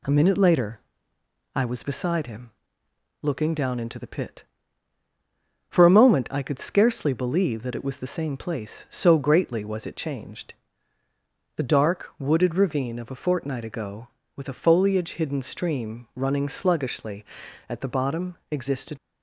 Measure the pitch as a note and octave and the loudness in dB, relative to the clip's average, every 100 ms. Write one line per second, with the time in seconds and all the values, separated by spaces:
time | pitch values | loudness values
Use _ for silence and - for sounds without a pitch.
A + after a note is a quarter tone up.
0 | - D3 F3 F#3+ F#3+ D3+ G#2+ A2+ _ _ | 2 4 4 4 4 4 0 -8 _ _
1 | _ _ _ _ _ C3+ B2 B2 - - | _ _ _ _ _ -4 -2 -4 -6 -4
2 | F3 E3+ B2 A2 B2 _ _ _ _ _ | -2 -2 -4 -10 -14 _ _ _ _ _
3 | _ _ D3 C3+ D#3 D#3 C3 B2 A#2 A#2 | _ _ -4 0 0 0 -2 -2 -6 -8
4 | - - B2 - _ _ _ _ _ _ | -10 -8 -8 -10 _ _ _ _ _ _
5 | _ _ _ _ _ _ _ - F3 G3 | _ _ _ _ _ _ _ 6 8 10
6 | B3+ D3+ A#2+ C#3 C3+ C#3 - - A#3 - | 8 6 0 -6 -4 -6 0 2 2 2
7 | D3+ A#2+ B2+ D#3 F3 A2+ B2 A#2+ C#3 - | -2 -2 -2 0 0 -2 -4 -4 -6 -6
8 | - - D#3+ C#3 - D3 G#2+ - - - | -8 -6 -6 -6 -6 -6 -6 -14 -14 2
9 | F3+ D#3+ C3+ D#3+ - A#2 G#2+ G#2+ - - | 4 4 4 2 2 -6 -4 -6 -8 -8
10 | E3 C3 G#2 G#2+ - - _ _ _ _ | -8 -8 -10 -14 -16 -20 _ _ _ _
11 | _ _ _ _ _ - B2+ C#3+ D3+ F3+ | _ _ _ _ _ -6 2 4 4 -2
12 | - _ C#3 D#3+ F3 E3 G3 D3+ B2+ A#2 | -10 _ 0 2 2 2 0 0 -4 -6
13 | A#2 C3 - F3+ C#3+ B2+ A2+ A#2 G#2 G2+ | -8 -6 -2 -2 -2 -6 -6 -6 -6 -8
14 | A#2+ _ _ - C#3 - E3 E3+ G3 F#3+ | -14 _ _ -12 -10 0 4 6 4 0
15 | E3+ - D3+ C#3 - - F3 C#3+ A2 A2+ | -2 -4 -2 -2 -4 -4 -2 -2 -4 -8
16 | A#2+ - C3+ C#3 C#3+ - F#3 E3 B2 - | -12 -4 -2 0 -2 0 0 0 -2 -6
17 | A2+ G2+ - - - - _ A#2+ B2+ C3 | -10 -10 -14 -18 -18 -20 _ -8 -4 -2
18 | C3+ D#3+ F3+ F3 _ C#3+ B2 C3 - D3 | -2 -2 -6 -10 _ -6 -4 -4 -4 -12
19 | _ _ | _ _